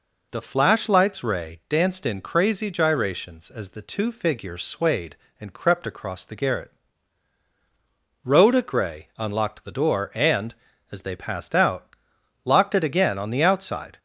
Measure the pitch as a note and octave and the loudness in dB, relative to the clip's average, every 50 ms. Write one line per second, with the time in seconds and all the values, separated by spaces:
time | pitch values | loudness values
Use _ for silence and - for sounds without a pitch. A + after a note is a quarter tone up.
0 | _ _ _ _ _ _ - A2+ - - - C3+ C#3 E3 G#3+ A3+ - - G3+ F#3 | _ _ _ _ _ _ -10 -10 -10 -2 0 2 4 4 4 2 2 4 4 4
1 | F#3+ G#3 G3+ - - A2+ G2 F2 E2 D#2+ E2+ - _ _ D3 D#3 F3 F#3+ F3+ - | 4 4 0 -4 -2 -2 -2 -2 -4 -8 -12 -16 _ _ 0 2 2 0 -2 -2
2 | - B2 G2+ G2 - - - E3 F#3 A3 G#3+ - A3 G3+ F3+ - E3 D#3 D#3 C3+ | -4 -4 -4 -4 -8 -2 0 2 2 2 0 -2 -4 -6 0 0 2 2 2 2
3 | A2 G2 F2+ - - - E2 E2 - - - A#2+ G2+ F#2 - A2 G2+ - - - | 0 -2 -2 -6 -10 -12 -14 -18 -18 -14 -10 -10 -10 -8 -10 -12 -12 -6 -4 -2
4 | G#3 A#3+ A3+ - - E3+ C#3+ A2+ - F2+ E2+ F2 - - - - E3 E3 C#3 G2 | -2 -2 -4 -2 -2 -2 -2 0 -6 -8 -8 -6 -8 -8 -4 0 0 0 0 0
5 | F2 D#2+ - _ _ _ _ _ G#2+ G#2 _ - - F3 F3 - - A2 - - | -4 -8 -14 _ _ _ _ _ -14 -14 _ -2 0 0 0 0 -2 -10 -10 -6
6 | - G2+ F#2 - - _ A2 G2+ C3+ C3+ B2 F2 E2+ - _ _ _ _ _ _ | -8 -8 -8 -8 -10 _ -6 -4 -2 -2 -2 -2 -4 -10 _ _ _ _ _ _
7 | _ _ _ _ _ _ _ _ _ _ _ _ _ _ _ _ _ _ _ _ | _ _ _ _ _ _ _ _ _ _ _ _ _ _ _ _ _ _ _ _
8 | _ _ _ _ _ B2+ C#3 D#3 G3 A#3+ B3 B3+ - - - B2 G2 E2+ D#2 D#2 | _ _ _ _ _ 4 6 8 8 8 6 2 0 0 -2 0 0 -2 -6 -10
9 | - _ _ - A2+ G#2 G2+ A2 G#2+ G#2 - - _ G2 F#2 B2 D3+ E3 A#2+ G2 | -16 _ _ -8 -6 -4 -2 -2 -2 -2 -4 -10 _ -10 -4 0 0 2 2 0
10 | G2+ - - A2+ C3 D#3+ C#3 G2+ G#2 A2+ - _ _ _ _ _ _ _ - F#2+ | -2 -4 -2 0 2 2 2 0 -2 -8 -12 _ _ _ _ _ _ _ -16 -10
11 | - G2 F#2 - - - G2+ F2 - - - F3 F#3+ C#3+ F#2 F2+ _ _ _ _ | -8 -8 -8 -8 -6 -6 -6 -6 -6 -2 2 2 2 2 0 -4 _ _ _ _
12 | _ _ _ _ _ _ _ _ _ B2 C3 E3 G3 - - G3 D#3+ C#3+ C#3 F3+ | _ _ _ _ _ _ _ _ _ 4 4 4 4 4 0 0 0 0 2 2
13 | F#3+ B2+ G2 G2 G2+ G#2+ A#2 C3+ D#3 F3+ G3 F#3+ - - G2+ D#2 D2+ C#2+ - _ | 2 2 0 -2 -4 -2 0 2 2 2 2 0 -2 -6 -6 -8 -8 -12 -16 _